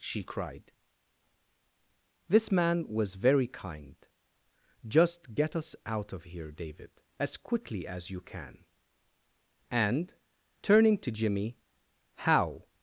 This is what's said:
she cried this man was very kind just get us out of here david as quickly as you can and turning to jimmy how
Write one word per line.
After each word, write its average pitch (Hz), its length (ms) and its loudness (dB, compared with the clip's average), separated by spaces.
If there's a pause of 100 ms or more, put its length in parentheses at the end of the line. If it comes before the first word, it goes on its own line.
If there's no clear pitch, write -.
she - 220 -6
cried 76 500 -8 (1500)
this 214 240 4
man 170 360 2
was 101 360 -2
very 135 240 6
kind 76 480 -12 (920)
just 135 480 2
get 147 220 0
us 160 200 -4 (100)
out 107 280 -4
of 87 100 -10
here 82 300 -10
david - 500 -12 (160)
as - 180 -2
quickly 110 480 -4
as 90 240 -8
you 92 120 -6
can - 440 -14 (1040)
and 120 440 0 (460)
turning 220 380 6
to - 120 -4
jimmy 107 480 -2 (680)
how 92 400 2 (160)